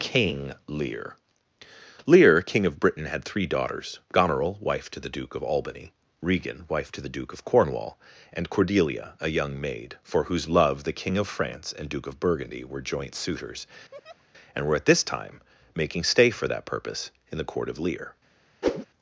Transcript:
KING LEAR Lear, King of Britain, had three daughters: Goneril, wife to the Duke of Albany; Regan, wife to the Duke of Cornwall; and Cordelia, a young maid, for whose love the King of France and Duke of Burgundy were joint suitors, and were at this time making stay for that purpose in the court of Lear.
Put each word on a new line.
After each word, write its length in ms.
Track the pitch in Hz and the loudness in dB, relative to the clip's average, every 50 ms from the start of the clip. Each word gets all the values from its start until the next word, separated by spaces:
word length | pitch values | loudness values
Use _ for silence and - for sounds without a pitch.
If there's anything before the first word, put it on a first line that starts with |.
KING 520 | - - - 131 110 82 71 69 69 67 - - _ | -10 0 0 2 2 2 -2 -4 -8 -10 -12 -14 _
LEAR 500 | - 73 73 73 60 55 50 50 - - _ _ _ _ _ _ _ _ _ - - - - - - - - - | -8 -6 -4 -4 -4 -6 -8 -10 -14 -16 _ _ _ _ _ _ _ _ _ -20 -20 -20 -20 -20 -20 -20 -10 6
Lear, 340 | 135 165 190 160 101 78 85 | 8 10 10 12 10 8 6
King 240 | - - - 117 98 | 4 2 0 2 2
of 140 | 85 71 - | 2 0 2
Britain, 260 | - 95 - 78 78 | 2 2 2 0 -8
had 180 | 71 73 76 - | -6 -6 -6 -8
three 220 | - - 107 92 | -6 -4 -4 -2
daughters: 540 | 80 78 67 64 60 60 - - - - - _ _ | 0 0 -2 -2 -2 -6 -8 -10 -12 -14 -16 _ _
Goneril, 460 | - - 92 85 73 65 76 90 101 101 | 2 2 4 4 2 0 0 -2 -4 -4
wife 300 | - 76 71 - - - | -2 -2 -2 -2 -4 -10
to 100 | - - | -14 -10
the 120 | 67 67 | -10 -8
Duke 240 | 71 73 69 - - | -8 -8 -8 -8 -8
of 80 | - - | -8 -4
Albany; 500 | 60 76 71 - - - - - - _ _ _ _ _ _ 80 | 0 -2 -2 -2 -4 -12 -12 -18 -18 _ _ _ _ _ _ 0
Regan, 420 | 85 92 82 - 57 57 - 80 | 0 0 0 0 -6 -10 -10 -6
wife 240 | - 82 76 69 - - | -4 -4 -4 -4 -6 -12
to 80 | - | -12
the 140 | 69 67 64 | -12 -10 -8
Duke 160 | 69 65 - | -8 -10 -10
of 140 | - - _ | -12 -14 _
Cornwall; 540 | - - 123 95 71 64 55 53 - - _ - - - - - _ - | 4 4 6 6 4 0 -4 -8 -10 -14 _ -20 -20 -20 -20 -20 _ -6
and 160 | - 85 - | -6 -6 -2
Cordelia, 640 | - 104 95 87 101 98 85 71 60 55 - - - _ | 2 2 2 4 4 4 4 2 0 -6 -10 -12 -12 _
a 60 | - | -6
young 340 | 80 78 80 73 71 69 69 | -2 -2 0 -2 -2 -4 -6
maid, 360 | 71 69 62 57 60 64 - - | -6 -6 -6 -8 -12 -16 -18 -20
for 220 | _ - - 82 73 | _ -2 -2 -2 0
whose 260 | - 90 82 73 78 | 0 -2 -2 0 4
love 360 | 82 87 80 71 69 73 71 | 6 6 6 6 2 -2 -4
the 80 | 78 78 | -8 -8
King 260 | - - - 92 95 | -6 -4 -2 0 0
of 80 | - | -2
France 440 | - - - 80 64 60 - - - | -2 -2 -4 -4 -4 -4 -10 -12 -12
and 160 | - - 85 | -10 -10 -8
Duke 200 | 73 73 69 67 | -6 -6 -6 -6
of 120 | 69 67 69 | -8 -8 0
Burgundy 440 | - 90 85 71 64 58 62 64 62 | 0 2 2 0 -4 -10 -10 -12 -12
were 180 | 65 67 67 | -10 -10 -10
joint 320 | 65 - - 71 71 58 - | -6 -6 -6 -6 -6 -8 -10
suitors, 540 | - - 107 80 - 65 58 60 - - _ - - - - - 587 _ 622 - _ _ _ _ - - - _ | -8 -6 -6 -6 -6 -8 -12 -12 -14 -16 _ -20 -20 -20 -20 -20 -20 _ -20 -20 _ _ _ _ -20 -20 -10 _
and 120 | - - | -4 0
were 80 | 151 78 | 0 0
at 120 | 71 - | 4 6
this 160 | - 175 - - | 6 4 4 4
time 380 | - - 58 50 - - - _ _ _ _ _ _ _ | -2 -4 -6 -6 -12 -16 -20 _ _ _ _ _ _ _
making 280 | 82 78 76 - 87 82 | -4 -2 -2 -2 -2 -2
stay 280 | - - - 120 120 | 2 6 6 6 6
for 160 | 104 - 69 | 6 0 -2
that 180 | 64 60 53 - | -2 -2 -4 -4
purpose 460 | - 62 55 - 58 53 - - - _ _ _ _ | -6 -6 -6 -6 -8 -10 -8 -12 -12 _ _ _ _
in 60 | - | -8
the 80 | 80 76 | -6 -6
court 240 | - - 60 60 62 | -4 -4 -6 -6 -4
of 100 | 64 65 | -6 -4
Lear. 360 | 82 90 - - - - - _ _ _ _ _ _ _ _ _ - - - - - _ _ _ | -2 -4 -4 -4 -10 -16 -16 _ _ _ _ _ _ _ _ _ -2 -2 -2 -2 -10 _ _ _